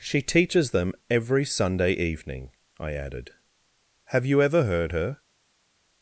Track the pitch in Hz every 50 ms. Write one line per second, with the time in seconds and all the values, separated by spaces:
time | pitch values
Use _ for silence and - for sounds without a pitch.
0 | - - - 147 131 - - 165 180 - - 180 147 120 - 92 87 92 - _
1 | _ _ 120 117 113 117 135 135 143 - - - 107 90 92 90 90 90 95 -
2 | 87 85 82 - - 73 67 65 67 65 _ _ _ _ _ - - 78 73 73
3 | 69 67 65 62 64 - - _ _ _ _ _ _ _ _ _ _ _ _ _
4 | _ - - 127 123 135 139 139 143 143 156 170 139 101 87 85 85 78 85 82
5 | 85 113 143 _ _ _ _ _ _ _ _ _ _ _ _ _ _ _ _ _